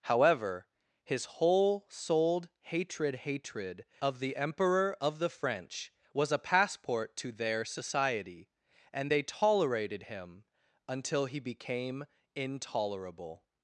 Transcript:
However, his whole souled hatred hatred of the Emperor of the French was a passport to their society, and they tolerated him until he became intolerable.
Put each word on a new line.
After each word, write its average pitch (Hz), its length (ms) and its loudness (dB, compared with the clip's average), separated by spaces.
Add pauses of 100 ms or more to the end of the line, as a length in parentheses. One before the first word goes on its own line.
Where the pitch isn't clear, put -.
However, 120 640 4 (360)
his 127 220 -4
whole 196 640 2
souled 170 600 2 (120)
hatred 160 540 -2
hatred 104 720 -8 (160)
of 139 180 0
the 131 160 -2
Emperor 185 680 2
of 151 180 0
the 170 100 0
French - 640 -4 (220)
was 143 180 2
a 143 80 2
passport 131 800 0
to 123 160 -8
their 110 320 0
society, 110 840 -2 (440)
and 139 180 -4
they 147 140 4
tolerated 127 800 2
him 92 400 -12 (440)
until 135 380 0
he 131 140 -6
became 127 680 -6 (300)
intolerable. 98 1080 -6 (180)